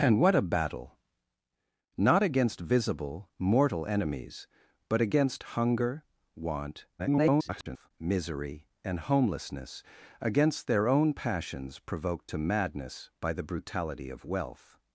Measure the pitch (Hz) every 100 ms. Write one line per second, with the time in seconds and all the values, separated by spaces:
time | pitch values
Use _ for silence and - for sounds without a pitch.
0 | 135 110 175 180 92 87 78 62 64 _
1 | _ _ _ _ _ _ _ _ _ -
2 | 104 175 202 131 120 - 82 123 113 82
3 | 73 80 - _ 92 117 143 87 78 104
4 | 82 69 57 - - _ _ _ _ 110
5 | 113 143 135 - - - 120 120 120 147
6 | _ _ _ - 82 73 73 - - -
7 | 90 143 151 147 - - - 65 _ _
8 | 82 95 82 71 71 76 _ _ 101 87
9 | 80 139 120 73 - 71 65 - - -
10 | - - 117 110 156 - - 110 107 139
11 | 156 143 139 90 - 69 67 71 - 85
12 | 87 85 - 82 78 107 92 80 64 -
13 | - _ 82 82 80 85 - 95 82 67
14 | 65 62 73 92 67 58 _ _ _